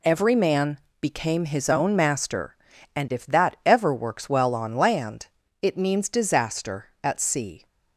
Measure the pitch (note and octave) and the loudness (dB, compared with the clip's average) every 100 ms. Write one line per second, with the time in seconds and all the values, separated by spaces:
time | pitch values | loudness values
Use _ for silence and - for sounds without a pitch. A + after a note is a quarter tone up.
0 | E3 E3 G#3 B3 F3 C#3+ D3 D3 _ _ | 2 2 4 4 4 2 0 -4 _ _
1 | D3 - D#3+ E3 E3 D3 - D#3+ F#3+ G3+ | -6 -4 -2 -2 -2 -2 0 2 2 2
2 | D3+ C#3 - G#2 C#2+ _ _ - - - | 2 0 -4 -6 -6 _ _ -20 -10 -8
3 | C#3 B2 - D3+ F3+ - - A#3 F#3 B2 | -6 -6 0 2 2 0 4 4 4 -2
4 | A#2 - - C#3 B2+ A#2 A2+ A#2 G3 G3 | -4 -8 -2 0 2 0 -4 0 0 0
5 | A2 A2 - _ _ _ F#3+ F#3+ F#3+ G3 | -6 -12 -20 _ _ _ -4 0 0 0
6 | G3+ A#3+ G#3+ C#3+ A2+ - - G2 - _ | 0 -2 2 0 0 -6 -8 -10 -12 _
7 | C#3+ - - D3 G#2 D#2 _ _ _ | -6 -4 -4 -4 -6 -12 _ _ _